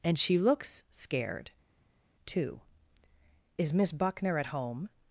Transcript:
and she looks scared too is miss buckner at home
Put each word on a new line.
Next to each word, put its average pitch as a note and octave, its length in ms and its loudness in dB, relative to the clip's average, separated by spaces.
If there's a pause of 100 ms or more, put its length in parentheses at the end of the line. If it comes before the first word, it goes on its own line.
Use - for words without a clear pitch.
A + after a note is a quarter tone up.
and E3+ 140 4
she F3+ 200 4
looks A#3 520 2
scared - 600 -4 (720)
too - 360 -2 (960)
is D#3 160 0
miss F#3 200 2
buckner F#3 440 -2
at C#3+ 100 -2
home C3+ 440 -6 (220)